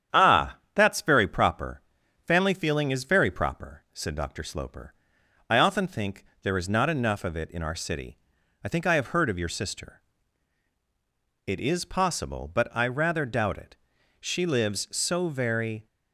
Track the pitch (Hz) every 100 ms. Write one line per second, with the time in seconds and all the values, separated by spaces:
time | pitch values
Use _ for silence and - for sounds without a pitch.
0 | _ 156 185 92 69 - _ - 208 -
1 | - 139 98 - 98 - 67 64 _ _
2 | _ _ - 170 196 180 156 147 147 131
3 | 127 190 127 - 71 - 67 73 _ -
4 | - 76 69 - 78 - 65 65 60 _
5 | _ _ _ _ _ 123 180 202 185 -
6 | 101 98 _ _ - 95 87 110 143 151
7 | 117 104 95 80 80 87 80 82 - 76
8 | 64 - _ _ _ _ - 170 180 165
9 | 120 170 147 90 85 - 101 - - -
10 | _ _ _ _ _ _ _ _ _ _
11 | _ _ _ _ - 95 123 175 - -
12 | 185 - 71 65 69 101 117 117 123 127
13 | 165 160 131 120 104 - - - _ _
14 | _ _ - - 180 127 107 98 - -
15 | - 175 175 135 120 113 113 107 - _
16 | _